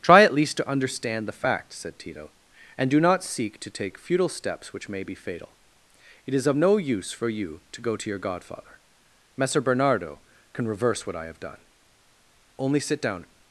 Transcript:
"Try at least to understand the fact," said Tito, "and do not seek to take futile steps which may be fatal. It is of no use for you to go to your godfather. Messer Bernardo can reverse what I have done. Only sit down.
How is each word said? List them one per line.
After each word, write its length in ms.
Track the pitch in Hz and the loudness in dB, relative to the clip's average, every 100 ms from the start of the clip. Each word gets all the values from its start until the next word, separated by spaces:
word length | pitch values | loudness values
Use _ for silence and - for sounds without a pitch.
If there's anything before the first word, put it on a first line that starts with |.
"Try 220 | - 185 | 10 10
at 100 | 214 | 10
least 240 | 139 151 - | 6 0 -2
to 100 | - | -2
understand 600 | 139 131 - 120 113 104 | -2 -2 -4 -6 -4 -6
the 40 | |
fact," 420 | - 131 104 - | -4 -2 -2 -6
said 260 | - 85 - | -12 -12 -12
Tito, 320 | 87 76 76 _ _ - - - | -14 -14 -16 _ _ -20 -20 -4
"and 120 | 131 | 2
do 100 | 147 | 4
not 240 | 170 185 | 6 2
seek 360 | - - 107 - | -2 -4 -6 -6
to 100 | - | -14
take 280 | - 101 - | -8 -8 -8
futile 320 | - 175 175 | -2 0 0
steps 440 | - 101 85 - | -2 -8 -8 -10
which 160 | 98 - | -14 -8
may 140 | 98 | -8
be 120 | 92 | -8
fatal. 400 | 95 - 85 - _ _ _ _ _ - - | -10 -10 -10 -12 _ _ _ _ _ -20 -16
It 80 | - | -2
is 140 | 135 135 | 0 2
of 100 | |
no 220 | 139 180 214 | 4 4 4
use 360 | 147 104 - | 2 -2 -4
for 160 | - 117 | -6 -4
you 340 | 107 92 78 _ | -4 -6 -8 _
to 80 | - | -8
go 160 | 120 107 | -6 -4
to 140 | 107 | -6
your 80 | 101 | -6
godfather. 640 | 98 87 - - - - _ _ _ _ _ - | -6 -8 -10 -16 -16 -20 _ _ _ _ _ -4
Messer 240 | 135 147 | 0 0
Bernardo 600 | 127 127 139 113 82 73 _ _ _ | 2 2 4 2 -2 -14 _ _ _
can 140 | - 117 | -6 -4
reverse 380 | 104 123 104 | 0 0 0
what 100 | - | -6
I 120 | 87 80 | -10 -10
have 120 | - | -12
done. 200 | 82 - _ _ _ _ _ _ _ _ _ - | -14 -14 _ _ _ _ _ _ _ _ _ -6
Only 200 | 135 143 | 0 0
sit 220 | - 147 | 0 -2
down. 260 | 120 92 82 _ _ | -2 -4 -10 _ _